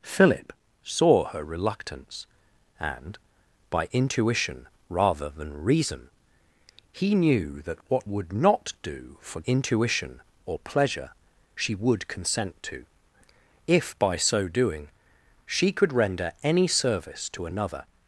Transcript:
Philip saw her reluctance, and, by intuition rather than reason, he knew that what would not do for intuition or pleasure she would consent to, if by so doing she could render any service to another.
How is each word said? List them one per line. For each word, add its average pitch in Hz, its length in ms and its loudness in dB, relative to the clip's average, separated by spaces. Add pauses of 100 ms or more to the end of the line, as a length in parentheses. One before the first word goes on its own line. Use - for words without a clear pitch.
Philip - 520 4 (300)
saw 127 460 4
her 78 140 -8
reluctance, 82 840 -6 (520)
and, 73 380 -8 (520)
by 82 220 0
intuition 117 760 0 (220)
rather 85 400 0
than 73 340 -10
reason, 98 460 0 (840)
he 202 240 0
knew 104 460 2
that 82 260 -8
what 127 220 0
would 98 300 -6
not 175 480 2
do 65 400 -12
for - 240 -10
intuition 117 760 0 (240)
or 82 140 -6
pleasure 135 520 -2 (440)
she - 200 -4
would 107 320 0
consent 95 560 -4
to, 64 220 -12 (840)
if - 320 2
by 92 180 2
so 98 320 0
doing 82 400 0 (580)
she 190 260 2
could 180 200 2
render 92 400 0 (100)
any 170 240 4
service - 640 -2
to 87 160 -8
another. 87 380 -4 (220)